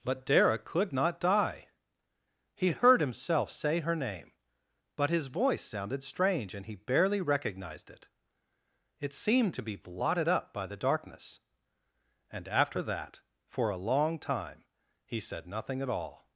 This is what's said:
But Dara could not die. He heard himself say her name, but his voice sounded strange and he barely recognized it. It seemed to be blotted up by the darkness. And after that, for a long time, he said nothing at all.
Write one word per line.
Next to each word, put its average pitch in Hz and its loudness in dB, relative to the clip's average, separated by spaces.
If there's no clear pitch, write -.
But 131 -4
Dara 143 6
could 175 -2
not 143 0
die. 180 0
He 185 2
heard 247 6
himself 131 0
say 160 -2
her 165 -2
name, 127 -6
but 143 2
his 160 0
voice 175 0
sounded 110 -4
strange 175 0
and 98 -8
he 107 -8
barely 185 2
recognized 98 -2
it. - -20
It 143 -4
seemed 233 4
to 123 -4
be 104 -2
blotted 131 0
up - 0
by 98 -4
the 101 -8
darkness. - -4
And 85 -8
after 135 2
that, 90 -6
for 117 0
a 95 -2
long 143 0
time, 82 -4
he 113 -4
said 85 -6
nothing 110 -4
at 135 -2
all. 80 -6